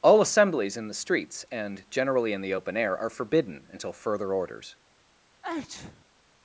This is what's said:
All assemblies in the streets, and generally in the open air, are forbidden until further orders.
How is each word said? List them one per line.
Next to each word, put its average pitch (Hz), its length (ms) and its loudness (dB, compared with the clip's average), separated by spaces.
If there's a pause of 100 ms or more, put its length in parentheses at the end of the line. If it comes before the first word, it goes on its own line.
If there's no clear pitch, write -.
All 196 160 10
assemblies 160 580 2
in 110 100 -8
the 104 80 -10
streets, - 560 -4
and 104 400 -8
generally 127 420 2
in 98 80 -4
the 95 140 -2
open 95 240 -4
air, 101 180 2
are 113 140 -4
forbidden 107 600 -2
until 95 220 -10
further 101 400 -4
orders. 85 440 -4 (1700)